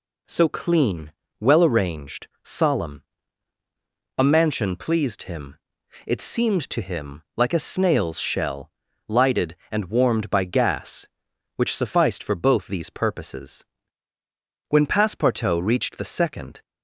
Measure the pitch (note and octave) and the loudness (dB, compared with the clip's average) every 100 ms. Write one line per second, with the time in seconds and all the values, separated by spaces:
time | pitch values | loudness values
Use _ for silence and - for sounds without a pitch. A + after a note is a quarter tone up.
0 | _ _ - - E3 - - E3+ B2 E2+ | _ _ -10 0 0 0 0 2 2 0
1 | D#2 _ _ _ A2+ D#3 E3+ A2+ F#2 D#2 | -8 _ _ _ 4 6 6 4 2 -4
2 | D2 - - _ - - D#3 B2+ D#2+ D2 | -10 -12 -14 _ -6 0 0 0 -4 -8
3 | _ _ _ _ _ _ _ _ _ _ | _ _ _ _ _ _ _ _ _ _
4 | _ - C3+ D#3 E3 - G2+ F2+ - E3+ | _ 0 4 4 4 2 -2 -2 -2 0
5 | C#3 - - E2 C#2+ - _ _ _ - | 0 -4 -8 -8 -10 -16 _ _ _ -16
6 | - A#2+ - - A#3 G3 - - F#2+ E2+ | -4 -2 0 0 2 0 -2 -6 -4 -6
7 | C#2+ C#2+ _ - B2 E3+ - - F#3 C3+ | -6 -12 _ -2 0 0 0 0 2 2
8 | E2+ D#2+ - - D#2 C#2 C2+ _ _ _ | 0 -2 -4 -2 -2 -4 -12 _ _ _
9 | - A2 C3+ G2+ E2+ - _ G#2+ F2 A2+ | -2 0 2 0 -2 -6 _ -6 -2 0
10 | B2+ A2+ G2+ G2 F#2 B2+ A2+ C#2+ - - | 2 0 0 -2 0 0 0 -2 -6 -10
11 | - _ _ _ _ - A#2+ - A#2 F3+ | -12 _ _ _ _ -2 -2 0 0 2
12 | C#3+ - - F#2+ C3 A#2 - F#2+ D#2 - | 2 0 -4 0 2 0 0 -6 -6 -4
13 | A2 F2 E2 C2 C2+ - - _ _ _ | -4 -2 -8 -8 -8 -12 -12 _ _ _
14 | _ _ _ _ _ _ _ D3 D3 G3+ | _ _ _ _ _ _ _ 2 4 2
15 | G#3+ - C#3 - G#2+ E2+ F#2 B2 - - | 0 2 0 2 0 2 2 0 -2 -6
16 | G2+ - E3+ - C2 - _ _ | -4 -2 -2 -2 -12 -14 _ _